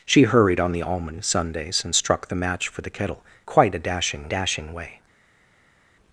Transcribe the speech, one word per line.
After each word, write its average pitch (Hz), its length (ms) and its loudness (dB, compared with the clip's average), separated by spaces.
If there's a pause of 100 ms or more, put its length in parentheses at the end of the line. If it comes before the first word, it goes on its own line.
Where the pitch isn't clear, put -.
She - 180 6
hurried 104 360 4
on 87 120 0
the 87 100 -4
almond 85 420 -6
Sundays 82 640 -2
and 85 100 -2
struck - 320 2
the 107 80 -8
match 90 320 -4
for - 140 -10
the 95 80 -10
kettle 95 340 -6 (200)
quite 110 300 4
a 87 60 -6
dashing 85 500 -6
dashing 92 480 -6
way. 85 280 -14 (1120)